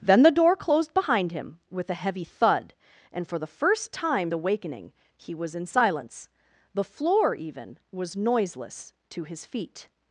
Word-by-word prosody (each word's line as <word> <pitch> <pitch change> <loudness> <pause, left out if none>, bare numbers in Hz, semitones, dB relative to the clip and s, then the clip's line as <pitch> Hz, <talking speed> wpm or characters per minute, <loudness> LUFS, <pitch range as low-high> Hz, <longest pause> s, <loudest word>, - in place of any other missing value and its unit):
Then 195 +5 +8
the 325 - +11
door 335 +3 +6
closed 310 -3 +1
behind 230 - +2
him 160 0 -9
with 180 0 -7
a 180 -1 -4
heavy 190 -1 -3
thud, 165 - +1 0.4
and 175 -1 -6
for 170 - -4
the 155 -1 -7
first 410 - 0
time 270 - -1
awakening 185 +6 -3 0.2
he - - -12
was 165 0 -7
in 175 0 -6
silence. 175 - 0 0.5
The 200 - +1
floor, 350 - +2
even, 155 -4 -11
was 185 0 -7
noiseless 200 - -2 0.2
to 170 - -7
his 160 0 -12
feet. 245 - -9
185 Hz, 165 wpm, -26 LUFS, -, 0.5 s, the